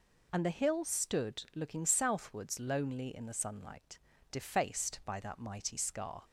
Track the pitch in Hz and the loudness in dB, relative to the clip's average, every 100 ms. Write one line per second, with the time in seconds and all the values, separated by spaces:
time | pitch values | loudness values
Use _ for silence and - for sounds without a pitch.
0 | _ _ _ 180 175 - 285 320 330 - | _ _ _ 2 2 4 4 4 0 0
1 | - 170 110 - - 156 156 160 160 - | 2 2 2 -2 -8 -6 -4 0 4 4
2 | 254 208 - 107 101 - 123 139 139 127 | 4 2 -2 -8 -6 -4 0 2 2 -2
3 | 127 - 113 113 107 104 101 107 _ - | -4 -6 -4 -2 -2 -4 -10 -12 _ -20
4 | _ _ - 135 - 196 143 - - - | _ _ -8 -8 2 2 4 0 -2 -4
5 | - 98 104 - 113 101 - 107 - 113 | -6 -4 -4 -6 -6 -4 -4 -2 -2 -2
6 | 101 - - | -4 -6 -12